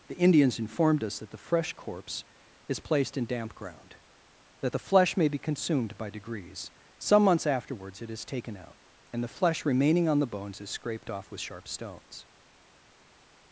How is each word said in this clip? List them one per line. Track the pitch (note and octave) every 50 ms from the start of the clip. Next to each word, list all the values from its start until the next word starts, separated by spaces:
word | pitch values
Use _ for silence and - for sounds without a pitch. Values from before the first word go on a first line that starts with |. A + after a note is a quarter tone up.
| _
The | - C#3
Indians | F3+ F3 F3+ F3 D3+ C#3+ C3 - -
informed | A2+ G2+ - - E3 D#3 D#3 C#3+ A#2+
us | G#2 - -
that | A2 -
the | -
fresh | - - - E3+ E3 D#3+ - -
corpse | - - - F2+ F#2 - - - - - _ _ _ _ _ _ _ _
is | - C3+ -
placed | - - D#3+ C#3+ C3+ - -
in | C#3 A#2+
damp | A2 B2 A#2+ A2+ A2+ -
ground, | - G#2+ F#2 E2 - - - - - _ _ _ _ _ _ _ _ _ _ _ _
that | - B2+
the | - B2
flesh | - - F#3+ F#3+ F#3 - -
may | F#3+ E3
be | D3 D3 C#3
consumed | - D#3 D3 - - - E3 C3+ A#2 G2+ -
by | - A2+ G#2
degrees; | G2 G#2+ G#2 A#2 A2+ G#2+ F2 F2 F#2 - - - _ _ _ - _
some | _ - - - G#3+ G#3
months | G3+ F3 E3 -
afterwards | D#3 C3+ B2+ - - C3 G2 F#2+ G2 F#2+ -
it | A#2 A2
is | A2+ A2 -
taken | - C#3 B2+ - - G#2
out, | F#2 E2+ D2 - _ _ _ _ _ _ _
and | - A#2 A#2+
the | A2+ -
flesh | - F#3+ E3+ D#3+ - -
remaining | D#3 B2 B2+ C#3 D3+ E3 F3 E3+
on | D#3+ D3+ C#3+
the | D3
bones | A#2+ G#2+ G2 G2+ G2+ F#2+ -
is | G#2+ G2
scraped | - - - A#2+ A2+ A2 - -
off | G#2+ G2 G2 -
with | G2+ F#2+
sharp | - - G2+ F2+ -
stones. | - - - A#2 G#2 F#2 F2 _ _ - - - _ _ _ _ _ _ _ _ _ _ _ _ _ _ _ _ _ _ _ _ _ _ _ _ _